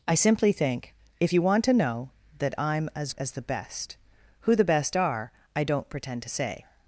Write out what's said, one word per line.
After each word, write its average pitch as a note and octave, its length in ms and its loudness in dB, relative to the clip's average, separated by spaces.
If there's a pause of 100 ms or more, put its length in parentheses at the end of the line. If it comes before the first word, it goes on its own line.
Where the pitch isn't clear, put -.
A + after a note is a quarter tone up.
I E3 80 2
simply G#3+ 360 4
think, C3 420 -2 (260)
if E3+ 140 2
you F3 100 4
want G3 240 2
to B3+ 80 4
know, C3 360 0 (280)
that C#3 200 -2
I'm D3+ 380 -2
as D3 220 -6
as C#3 140 -6
the C3 100 -10
best. - 540 -8 (460)
Who A3+ 140 4
the G#3 100 4
best D#3 320 0
are, B2 340 -2 (240)
I D3+ 80 0
don't C#3+ 260 -2
pretend B2+ 340 -8
to A#2+ 60 -12
say. - 360 -6 (220)